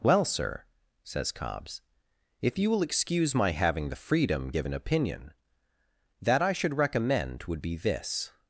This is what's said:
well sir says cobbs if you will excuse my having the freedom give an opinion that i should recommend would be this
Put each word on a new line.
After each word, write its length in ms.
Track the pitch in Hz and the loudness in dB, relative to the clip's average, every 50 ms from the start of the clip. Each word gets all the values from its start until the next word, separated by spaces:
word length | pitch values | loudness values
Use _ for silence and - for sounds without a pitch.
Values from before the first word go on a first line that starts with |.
well 240 | - 117 170 202 170 | 6 6 6 6 4
sir 400 | - - - 67 50 - - - _ _ _ _ _ _ _ _ | 0 -2 -2 -2 -4 -4 -8 -14 _ _ _ _ _ _ _ _
says 280 | - - 71 62 - | -6 -4 -4 -4 -4
cobbs 500 | - - - 55 50 50 - - - - _ _ _ _ _ _ _ _ _ _ _ _ | -4 -4 -6 -6 -6 -8 -10 -12 -14 -16 _ _ _ _ _ _ _ _ _ _ _ _
if 160 | - 123 - | -2 -2 0
you 120 | - 196 214 | 2 0 2
will 120 | 226 208 | 2 2
excuse 540 | 175 151 - - - - 170 175 165 147 123 | 0 0 0 -4 -2 0 0 0 0 2 2
my 160 | 127 104 92 | 2 2 2
having 380 | 78 76 92 85 76 78 76 71 | 2 4 2 2 2 2 -2 -4
the 60 | 131 | -6
freedom 560 | - - - 156 165 147 95 90 69 65 67 | -8 -2 0 2 2 4 2 0 -2 -2 -2
give 200 | 65 80 69 | -2 -2 -2
an 80 | 71 69 | -2 -4
opinion 580 | 69 - - 160 160 143 90 - - - - - _ _ _ _ _ _ _ _ _ _ _ _ _ _ _ _ _ | -4 -2 0 0 2 0 0 -2 -6 -12 -18 -20 _ _ _ _ _ _ _ _ _ _ _ _ _ _ _ _ _
that 220 | 104 113 123 143 | 2 2 2 4
i 100 | 170 190 | 2 0
should 240 | 185 - - 165 139 | 0 0 -2 -2 2
recommend 680 | 143 147 139 - 117 113 127 139 113 71 64 64 60 - | 0 0 2 2 0 2 2 2 0 0 -4 -6 -8 -4
would 180 | - 82 76 | -4 -4 -4
be 140 | 76 85 85 | -2 -4 -4
this 560 | 82 - 110 80 - - - - - - - _ _ _ | 0 0 0 0 0 -4 -6 -6 -6 -8 -10 _ _ _